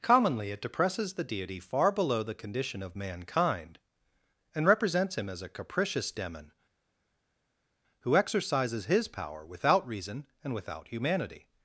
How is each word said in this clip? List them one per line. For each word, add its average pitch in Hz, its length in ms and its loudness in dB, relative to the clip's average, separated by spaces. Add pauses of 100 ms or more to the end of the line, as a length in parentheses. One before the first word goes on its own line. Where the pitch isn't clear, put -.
Commonly, 165 480 6
it 101 120 -6
depresses 185 520 0
the 170 100 -6
Deity 95 360 -4
far 147 320 2
below 147 320 2
the 104 120 -4
condition 107 460 -6
of 92 160 -10
mankind; 92 840 -2 (760)
and 156 100 0
represents 185 520 4
him 101 100 -4
as 90 140 -8
a 90 80 -10
capricious - 640 -2
DEMON, 80 420 -8 (1500)
who 135 180 4
exercises 131 680 0
his 196 220 2
power 78 380 -10
without 143 420 2
reason 107 400 -8 (160)
and 131 100 -4
without 85 360 -8
humanity! 120 580 -4 (160)